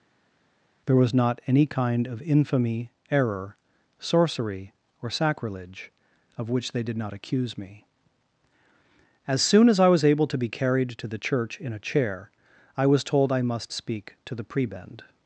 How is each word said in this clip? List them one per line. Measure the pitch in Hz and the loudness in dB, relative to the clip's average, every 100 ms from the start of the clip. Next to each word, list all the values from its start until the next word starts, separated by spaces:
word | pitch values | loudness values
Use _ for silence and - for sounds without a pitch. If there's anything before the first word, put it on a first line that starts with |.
| _ _ _ _ _ _ _ _ - | _ _ _ _ _ _ _ _ 2
There | 131 | 4
was | 123 | 6
not | 127 120 120 - | 4 2 -2 2
any | 131 147 | 4 4
kind | - 123 120 120 | 0 0 0 -2
of | 117 | -6
infamy, | 160 147 139 131 120 113 120 _ _ | 2 2 4 0 0 -4 -8 _ _
error, | 143 120 98 98 - _ _ _ _ | 0 0 -2 -8 -16 _ _ _ _
sorcery, | - 170 165 - 110 95 98 _ _ _ | 0 2 2 0 -6 -6 -12 _ _ _
or | 120 | -8
sacrilege, | - 156 151 113 95 90 92 - _ _ _ _ - | -2 -2 -2 -8 -8 -12 -18 -20 _ _ _ _ -10
of | 113 | -4
which | 127 - | -4 -2
they | 123 | -6
did | 113 113 | -4 -6
not | 107 | -8
accuse | 98 - 131 123 - | -10 -6 -4 -4 -8
me. | 98 104 _ _ _ _ _ _ _ _ _ _ _ _ _ _ - | -14 -16 _ _ _ _ _ _ _ _ _ _ _ _ _ _ -4
As | 131 | -2
soon | - 208 240 | 4 6 6
as | 190 | 6
I | 185 | 6
was | 175 | 6
able | 147 147 151 | 4 4 0
to | 135 | -2
be | 120 | -4
carried | - 131 131 127 | -2 0 0 -2
to | 120 113 | -6 -10
the | 107 | -8
church | - 131 113 - | -4 -2 -4 -8
in | 135 | -10
a | 107 | -10
chair, | - 151 117 92 101 _ _ _ _ - | -2 -2 -2 -4 -12 _ _ _ _ 0
I | 139 | 4
was | 143 | 4
told | - 143 135 | 2 2 2
I | 131 | 0
must | 123 117 - | -2 -4 -8
speak | - - 107 - - | -10 -8 -8 -10 -20
to | - | -12
the | 117 | -10
prebend. | 113 139 120 95 - 113 - _ | -6 -4 -4 -6 -14 -18 -20 _